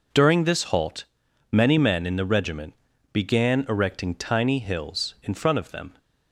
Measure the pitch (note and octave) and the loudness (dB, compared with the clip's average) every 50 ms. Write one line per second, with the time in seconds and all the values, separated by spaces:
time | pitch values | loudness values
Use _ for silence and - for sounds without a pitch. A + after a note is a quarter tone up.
0 | _ _ _ C#3+ C#3+ D3 E3 F3 E3 E3 F3 - - - - F2 D#2 D#2+ - - | _ _ _ 4 6 6 4 4 2 0 0 -2 -2 -2 0 -2 -2 -2 -8 -14
1 | - _ _ _ _ _ _ _ _ _ - G#2+ A#2 C3 D#3 D#3 C#3+ A2+ F#2 E2+ | -20 _ _ _ _ _ _ _ _ _ 2 2 4 4 4 4 4 2 2 0
2 | E2+ F2+ F#2 F#2 F#2+ F#2 G#2+ G#2 F2 E2+ D#2+ D2+ D2+ D#2+ _ _ _ _ _ _ | -2 -2 -2 -2 0 0 0 0 0 -2 -8 -8 -10 -12 _ _ _ _ _ _
3 | _ _ _ G#2+ G2 G2 A#2+ A2+ A#2 B2 B2+ C3+ C#3 - A2 G2+ G2+ F#2+ - - | _ _ _ -4 0 0 0 2 2 2 2 0 0 -2 0 0 0 -2 -2 -4
4 | - F2+ F2 _ - - A#2 A2+ A#2+ B2+ C3+ C3+ A2 G2 F#2 E2 D2 D#2 F2+ - | -6 -6 -6 _ -4 -2 -2 0 0 0 -2 -2 -4 -4 -6 -6 -6 -8 -8 -8
5 | - - - _ - - G2 - - D#3+ D#3 A#2 F2 - - - D#2+ D#2+ _ _ | -8 -8 -10 _ -8 -8 -8 -2 -2 0 0 0 -4 -6 -12 -14 -14 -14 _ _
6 | _ _ _ _ _ _ | _ _ _ _ _ _